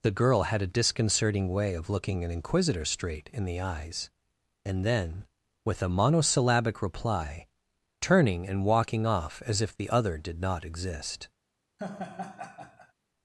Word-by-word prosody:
The 115 - +3
girl 120 +6 +4
had 110 -2 -1
a - - -2
disconcerting 105 -1 +2
way 100 0 -1
of 80 +1 -8
looking 100 -2 -3
an 85 - -5
inquisitor 90 - 0
straight 75 0 -3
in 100 - -5
the 90 0 -5
eyes, 85 -3 -6 0.6
and 95 -1 -3
then, 100 -4 -1 0.4
with - - -2
a 95 - 0
monosyllabic 120 - +4
reply, 85 -5 -4 0.5
turning 115 - +4
and 95 0 -2
walking 115 +1 +3
off 95 -9 -2
as 110 -2 0
if 110 - -3
the 100 0 -6
other 110 -8 +2
did 85 +2 -10
not 95 -3 -3
exist. 80 -1 -7
100 Hz, 140 wpm, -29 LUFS, 85-115 Hz, 0.6 s, girl